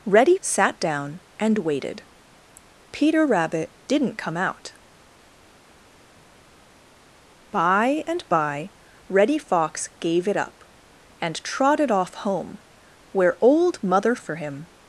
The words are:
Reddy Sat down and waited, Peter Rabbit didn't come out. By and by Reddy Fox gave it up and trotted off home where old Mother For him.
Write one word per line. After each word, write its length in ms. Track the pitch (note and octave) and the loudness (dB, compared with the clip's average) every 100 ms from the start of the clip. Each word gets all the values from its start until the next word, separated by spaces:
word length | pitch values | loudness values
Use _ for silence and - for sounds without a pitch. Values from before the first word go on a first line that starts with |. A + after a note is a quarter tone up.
Reddy 300 | A3 G3+ C#4+ F#4+ | 4 4 6 2
Sat 360 | - - G3 - | 0 0 0 0
down 400 | E3+ D3 C#3+ D#3+ - - | -4 -4 -8 -12 -18 -4
and 180 | A3 G#3+ | 0 0
waited, 440 | D#3+ C#3 - - - - _ - _ - - - - | 0 -4 -6 -12 -18 -20 _ -20 _ -20 -20 -20 -20
Peter 380 | - D4 D#4 D4+ | 0 2 2 2
Rabbit 440 | G3 D#3+ E3 - _ - | 2 0 -4 -8 _ -2
didn't 320 | C#4+ A#3 - | 0 0 -4
come 180 | F3 E3 | -8 -4
out. 380 | F#3 - - - _ - - _ - _ - _ _ - _ _ - - _ - _ - _ _ _ _ _ _ _ - - | -6 -6 -18 -20 _ -20 -20 _ -20 _ -20 _ _ -20 _ _ -20 -20 _ -20 _ -20 _ _ _ _ _ _ _ -20 -6
By 520 | G3+ E3 G3 A#3+ D4+ - | 0 2 4 2 -2 -4
and 200 | F4 - | -8 -2
by 440 | E3 D3+ C#3+ F3 - - - - | 0 0 -6 -10 -16 -20 -20 -2
Reddy 300 | F#3+ A3 D4+ | 2 2 0
Fox 520 | - F3+ D#3 - - - | 0 0 0 -6 -14 -8
gave 280 | E3+ E3+ F3 | -2 -2 0
it 80 | D#3+ | -4
up 280 | - - - - - - - - | -6 -12 -20 -20 -20 -20 -20 -8
and 140 | E3 D#3 | -8 -8
trotted 480 | - - C4+ D4+ C#4+ | -10 0 0 2 2
off 240 | G3 F3+ - | 0 -2 -6
home 420 | G#3+ F#3 - - - - - - - | -6 -4 -6 -14 -20 -20 -20 -20 -6
where 260 | F#3+ F3+ - | 2 2 6
old 440 | A3+ D4+ F4+ - | 4 6 2 -2
Mother 320 | F#3+ F#3 A3+ A#3+ | 0 2 2 -2
For 200 | - D#3+ | -6 -10
him. 340 | D3+ C#3 E3 - | -10 -12 -16 -20